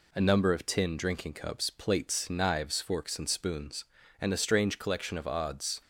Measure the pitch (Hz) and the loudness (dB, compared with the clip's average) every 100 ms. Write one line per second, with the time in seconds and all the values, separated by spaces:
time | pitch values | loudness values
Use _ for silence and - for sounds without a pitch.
0 | _ 104 98 101 95 85 - - 92 80 | _ 2 6 6 6 2 0 0 0 0
1 | 92 90 82 - - - - - - 95 | -2 -2 -8 -8 -8 -6 -8 -4 0 0
2 | - - - 90 95 80 76 - - 87 | 0 -4 -2 0 2 2 -2 -4 -2 -4
3 | - - 78 - 95 78 73 - - _ | -2 -6 -4 -2 -2 -4 -6 -12 -14 _
4 | - _ 101 90 - 107 101 - - 90 | -20 _ -2 0 4 4 4 0 -2 -2
5 | - 87 73 80 78 69 - - | -2 -4 -2 -2 -4 -4 -6 -6